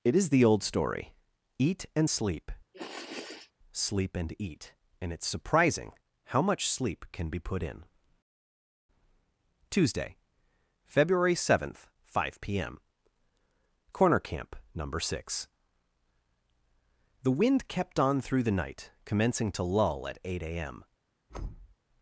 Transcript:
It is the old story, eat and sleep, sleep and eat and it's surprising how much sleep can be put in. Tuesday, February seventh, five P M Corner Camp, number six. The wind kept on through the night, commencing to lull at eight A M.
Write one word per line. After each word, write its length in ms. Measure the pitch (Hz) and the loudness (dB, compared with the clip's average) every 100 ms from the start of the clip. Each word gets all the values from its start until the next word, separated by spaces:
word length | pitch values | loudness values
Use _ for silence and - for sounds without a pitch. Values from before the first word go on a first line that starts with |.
It 120 | 120 | 4
is 140 | 156 180 | 2 4
the 140 | 135 | 6
old 200 | 117 107 | 8 6
story, 500 | - 95 67 50 - _ _ _ _ - | 2 -2 -2 -4 -10 _ _ _ _ 0
eat 260 | 135 190 - | 0 0 -4
and 140 | - 160 | 0 0
sleep, 460 | - 107 80 - - - - - - - - - - - _ _ | 0 -2 -4 -8 -14 -14 -16 -14 -14 -12 -12 -12 -18 -20 _ _
sleep 460 | - - 101 95 92 | -8 -2 -2 -2 -4
and 180 | 80 - | -6 -6
eat 340 | 98 73 - _ _ _ | -10 -10 -18 _ _ _
and 140 | 90 | -8
it's 140 | 82 - | -6 -6
surprising 680 | 90 - 156 170 - 55 - _ _ | -8 2 4 4 0 -10 -16 _ _
how 160 | - 127 | -2 0
much 260 | 185 190 - | 2 0 -2
sleep 380 | - 123 76 - | -2 -4 -4 -12
can 160 | - 82 | -6 -6
be 100 | 82 | -4
put 220 | - 95 | -6 -4
in. 220 | 78 52 - _ _ _ _ _ _ _ _ _ _ _ _ _ _ _ _ _ _ | -6 -8 -18 _ _ _ _ _ _ _ _ _ _ _ _ _ _ _ _ _ _
Tuesday, 480 | 208 147 - 64 - _ _ _ _ _ _ _ | 2 2 0 -8 -12 _ _ _ _ _ _ _
February 480 | - 160 180 180 | 2 4 4 2
seventh, 520 | 175 - 107 71 - - _ | 0 2 2 0 -10 -20 _
five 380 | _ 101 71 - | _ -4 -4 -6
P 180 | - 98 | -4 -4
M 200 | 64 65 _ _ _ _ _ _ _ _ _ _ _ | -4 -10 _ _ _ _ _ _ _ _ _ _ _
Corner 260 | - 185 113 | 2 4 4
Camp, 360 | - 78 - - - | 0 -10 -8 -14 -12
number 240 | 82 71 82 | -8 -6 -4
six. 500 | - 67 - - - _ _ _ _ _ _ _ _ _ _ _ _ _ _ _ _ _ | -4 -6 -8 -10 -10 _ _ _ _ _ _ _ _ _ _ _ _ _ _ _ _ _
The 140 | 131 131 | 0 4
wind 300 | 233 269 - | 4 2 0
kept 320 | 185 - - | -6 -4 2
on 240 | 135 139 | 2 2
through 220 | - 131 | 0 0
the 140 | 113 98 | 2 0
night, 300 | 69 - - _ | -2 -10 -18 _
commencing 460 | - 104 117 - 110 | -2 0 2 0 -4
to 120 | - | -2
lull 440 | 90 101 95 71 67 | 0 2 2 0 -8
at 100 | - | -10
eight 160 | 90 90 | -8 -6
A 160 | 80 85 | -6 -6
M. 300 | 73 58 - _ _ _ _ - - - - _ _ _ | -8 -10 -20 _ _ _ _ -10 -10 -12 -20 _ _ _